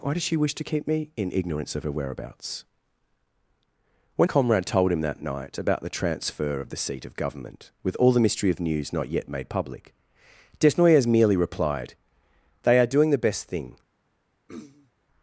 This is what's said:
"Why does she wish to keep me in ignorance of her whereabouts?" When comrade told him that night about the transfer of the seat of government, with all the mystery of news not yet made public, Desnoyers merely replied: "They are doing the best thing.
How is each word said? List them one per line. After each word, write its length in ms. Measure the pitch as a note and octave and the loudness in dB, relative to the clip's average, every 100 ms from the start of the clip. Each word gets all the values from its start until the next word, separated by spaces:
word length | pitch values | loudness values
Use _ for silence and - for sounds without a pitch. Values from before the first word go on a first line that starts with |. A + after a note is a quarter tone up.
"Why 140 | C3+ | -2
does 80 | E3 | -4
she 120 | - | -2
wish 200 | D#3+ D3 | 0 0
to 80 | - | -2
keep 240 | D3+ D3+ - | -4 -4 -2
me 240 | D#3 D3+ | -4 -4
in 160 | - F#2 | -6 -2
ignorance 440 | F#2+ F2 D2+ C#2 | -2 -2 -4 -4
of 80 | D2+ | -4
her 80 | D2+ | -4
whereabouts?" 720 | C#2+ C2+ B1 A#1 - - - - _ _ _ _ _ _ _ _ _ _ _ _ _ _ | -4 -4 -6 -12 -12 -12 -12 -16 _ _ _ _ _ _ _ _ _ _ _ _ _ _
When 140 | - | 0
comrade 400 | F3 C#3+ B2 G#2 | 2 4 4 2
told 260 | - G2+ F#2 | 2 2 2
him 120 | E2 | 2
that 180 | D#2 - | -2 -4
night 380 | D2+ C#2 C2+ - | -6 -6 -8 -4
about 240 | F2+ F#2 | -2 -2
the 80 | E2+ | -4
transfer 680 | - F2+ D#2+ - - D2 C#2+ | -4 -4 -4 -8 -4 -4 -4
of 120 | B1 | -6
the 60 | D2 | -8
seat 280 | - C2 | -8 -8
of 120 | C#2 - | -10 -6
government, 540 | D2 C#2+ A1+ G1+ - _ | -6 -6 -14 -16 -20 _
with 120 | F#2+ - | -6 4
all 140 | B2+ | 4
the 140 | B2 | 6
mystery 240 | A2 - G2 | 2 2 0
of 100 | E2+ | 0
news 360 | E2 D#2 C#2+ | -2 -2 -2
not 160 | E2 C2+ | -6 -2
yet 180 | D#2 - | -4 -4
made 220 | C#2 C2 | -10 -6
public, 440 | G2 D2+ B1+ - _ _ _ _ - _ - | -6 -6 -12 -18 _ _ _ _ -20 _ 2
Desnoyers 480 | D3+ D#3 F3 D#3 A#2 | 2 6 6 6 6
merely 300 | A2+ A2 F#2+ | 4 6 4
replied: 600 | F2 - D#2 C#2+ A#1+ - _ _ _ _ _ _ | 0 0 -2 -2 -8 -16 _ _ _ _ _ _
"They 160 | A#2+ B2+ | 2 4
are 80 | A#2+ | 4
doing 240 | C#3 D#3 | 2 2
the 80 | C3+ | 2
best 260 | A2+ - | 0 -2
thing. 320 | - E2+ B1+ A1+ _ _ _ _ _ _ _ - C#3+ C#3+ C3+ _ _ _ | -8 -8 -8 -16 _ _ _ _ _ _ _ -18 -18 _ _ _ _ _